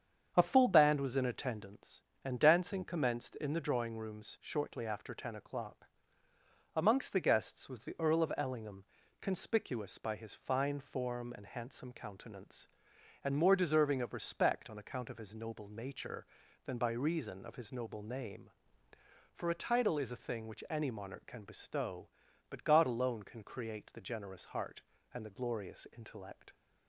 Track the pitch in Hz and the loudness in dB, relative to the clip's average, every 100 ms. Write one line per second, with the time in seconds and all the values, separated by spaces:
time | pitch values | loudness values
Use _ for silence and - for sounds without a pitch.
0 | _ _ _ - 175 262 254 170 147 147 | _ _ _ 4 6 6 8 8 8 6
1 | 135 131 127 117 131 110 98 104 - - | 2 2 0 -2 -4 -4 -8 -14 -18 -20
2 | _ _ 139 127 147 175 175 190 - 165 | _ _ -6 6 8 8 4 -4 -2 2
3 | 131 120 - - 139 160 139 123 117 113 | 2 0 -6 -4 -2 0 2 0 0 -4
4 | 110 107 107 - - 151 147 131 113 104 | -6 -6 -12 -14 -4 -2 -2 -4 -2 -4
5 | - 117 123 107 - 127 107 - - _ | -4 -6 -6 -8 -6 -6 -6 -12 -20 _
6 | _ _ _ _ _ _ _ - 180 269 | _ _ _ _ _ _ _ 2 4 4
7 | - 185 143 110 - - - 123 - - | 2 2 6 4 4 -10 -10 -8 -8 0
8 | 160 160 160 - 135 123 107 98 - _ | 4 4 2 2 -2 -2 -6 -10 -16 _
9 | _ _ - 185 - 226 - 120 101 - | _ _ -2 -2 0 0 0 -4 -4 -4
10 | 113 107 107 - - 131 139 143 - 135 | -4 -2 -6 -12 0 2 2 -2 -4 -2
11 | 123 123 120 120 117 127 117 - 127 120 | -2 -2 -6 -8 -8 -8 -8 -8 -12 -10
12 | 110 98 120 104 95 - - _ _ - | -10 -10 -12 -12 -12 -14 -14 _ _ -20
13 | - - 139 139 180 190 170 156 147 135 | -20 -6 0 4 6 6 6 4 4 2
14 | 120 117 - - 170 - - 107 - 131 | -2 -4 -4 2 2 2 -6 -12 -8 -8
15 | 123 117 104 107 113 113 101 107 131 - | -6 -8 -10 -6 -6 -6 -8 -8 -8 -8
16 | - 98 - - - _ - 120 120 117 | -8 -8 -10 -20 -20 _ -6 0 0 2
17 | 147 170 110 95 95 117 110 127 113 107 | 0 0 -4 -8 -10 -10 -8 -6 -6 -6
18 | 104 127 117 98 107 _ _ _ _ - | -6 -6 -6 -10 -16 _ _ _ _ -20
19 | - - _ - 175 170 - 240 214 151 | -20 -20 _ -4 -2 -2 2 4 4 2
20 | 120 120 - 117 110 107 - 151 147 110 | -2 -4 -4 -4 -4 -10 -4 -2 0 -2
21 | 98 95 - 120 101 - - 147 113 90 | -6 -8 -10 -12 -10 -12 -4 -2 -2 -4
22 | 101 _ _ _ _ 135 - 156 143 117 | -12 _ _ _ _ -6 6 6 6 2
23 | 127 117 101 117 - - 113 107 - - | 0 0 -8 -12 -10 -6 -6 -6 -10 -14
24 | 98 113 98 92 - 120 98 - _ _ | -8 -6 -6 -10 -6 -4 -4 -8 _ _
25 | _ 127 107 101 123 113 95 - - - | _ -8 -8 -4 -4 -2 -6 -10 -12 -12
26 | 110 104 95 - - _ _ _ | -12 -10 -12 -14 -20 _ _ _